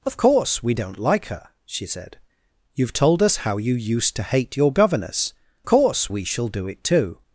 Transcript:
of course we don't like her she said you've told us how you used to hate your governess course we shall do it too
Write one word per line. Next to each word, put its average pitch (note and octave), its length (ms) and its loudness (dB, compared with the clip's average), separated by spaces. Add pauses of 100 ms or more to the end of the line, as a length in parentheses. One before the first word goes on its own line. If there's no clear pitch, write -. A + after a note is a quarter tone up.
of - 140 -6
course - 460 2
we A#2 100 0
don't G2 240 -4
like D3+ 280 0
her - 240 -12 (160)
she - 200 -10
said - 320 -12 (560)
you've B2+ 200 -2
told E3 280 4
us G#3 160 2
how G#2 200 -4
you A#2 180 -2
used A#2 400 -2
to B2 80 -6
hate - 340 -2
your C#3+ 160 2
governess F3 600 0 (320)
course B3+ 460 2
we G2+ 180 -4
shall A#2+ 240 -4
do F#2+ 180 -6
it - 180 -10
too A#2 360 0 (140)